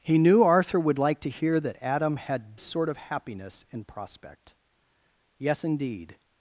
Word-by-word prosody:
He 160 -1 +2
knew 180 +8 +7
Arthur 185 -1 +4
would 150 -4 +1
like 145 +2 +1
to 150 - -5
hear 160 +4 0
that 150 - -7
Adam 150 +3 -2
had 120 -6 -8
sort 165 -1 -2
of 150 - -5
happiness 100 -10 -10
in 115 -4 -12
prospect. - - -16 0.9
Yes, 150 +3 -2
indeed! 135 - -5
150 Hz, 160 wpm, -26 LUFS, 130-160 Hz, 0.9 s, knew